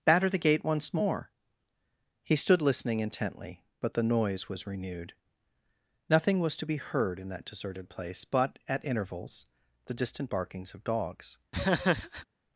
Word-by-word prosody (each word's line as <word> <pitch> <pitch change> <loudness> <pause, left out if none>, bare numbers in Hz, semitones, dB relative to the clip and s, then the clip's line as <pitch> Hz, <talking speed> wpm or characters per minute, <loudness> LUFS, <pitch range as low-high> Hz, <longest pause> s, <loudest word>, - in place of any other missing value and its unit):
Batter 180 +4 +6
the 190 - 0
gate 155 -3 +3
once 155 -1 +1
more!' - - -1 0.9
He 155 - +3
stood 180 +4 +7
listening 125 -6 +4
intently, 110 0 -6 0.2
but - - -2
the 115 - 0
noise 105 -5 +1
was 95 -2 -4
renewed. 95 -3 -8 0.9
Nothing 160 +5 +4
was 165 -3 +2
to - - -3
be 155 -1 -2
heard 95 -8 -2
in 95 0 -10
that 95 -2 -10
deserted 95 -3 -3
place, 90 0 +1
but, 130 0 0
at 135 +2 -3
intervals, 100 - -1 0.4
the - - -6
distant 125 +2 -1
barkings 95 -1 -4
of - - -18
dogs. 115 0 -4
115 Hz, 150 wpm, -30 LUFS, 95-150 Hz, 0.9 s, stood